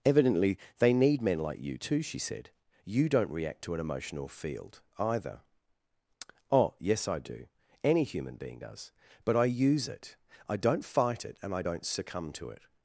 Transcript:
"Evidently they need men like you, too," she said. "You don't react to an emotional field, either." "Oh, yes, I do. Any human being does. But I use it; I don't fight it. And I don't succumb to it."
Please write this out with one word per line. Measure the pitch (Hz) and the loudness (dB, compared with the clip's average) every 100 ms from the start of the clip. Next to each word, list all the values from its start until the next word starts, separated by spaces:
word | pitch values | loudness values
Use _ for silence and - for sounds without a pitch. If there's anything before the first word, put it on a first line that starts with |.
"Evidently | - 143 127 87 98 95 - _ | 6 6 6 4 2 0 -8 _
they | 120 | 4
need | 123 135 147 | 6 4 4
men | 107 82 | 0 0
like | 78 55 | -2 -6
you, | 69 64 | -8 -8
too," | - 151 | -4 -4
she | 160 64 | -4 -8
said. | - 57 - _ _ _ | -8 -10 -12 _ _ _
"You | - 113 156 | -4 0 2
don't | 139 98 | 2 2
react | 82 78 - | -2 -4 -6
to | - | -6
an | 82 | -4
emotional | 80 67 - 73 67 | -4 -4 -6 -8 -8
field, | - 78 60 50 - _ - | -8 -8 -8 -12 -20 _ -4
either." | 107 117 82 - _ _ _ _ _ _ _ _ - _ _ | -2 -2 -4 -14 _ _ _ _ _ _ _ _ -20 _ _
"Oh, | 135 101 _ | 4 4 _
yes, | 90 107 - | -2 0 0
I | 80 | -4
do. | 62 57 58 _ _ _ | -6 -14 -16 _ _ _
Any | 143 165 | 2 2
human | 147 82 65 | 2 -4 -8
being | 62 65 60 | -10 -12 -12
does. | 57 53 - _ _ - | -14 -14 -18 _ _ -8
But | - | 0
I | 117 | 2
use | 123 123 135 147 - | 2 2 2 2 -2
it; | - - - _ - - | -10 -16 -20 _ -20 -6
I | |
don't | 101 117 156 | 0 2 2
fight | - - 120 120 | 0 2 2 -2
it. | - - | -10 -10
And | 98 | -6
I | 92 | -2
don't | 85 85 - | -2 -4 -4
succumb | - - 90 80 | -6 -6 -6 -8
to | - 64 | -8 -12
it." | 52 _ _ | -14 _ _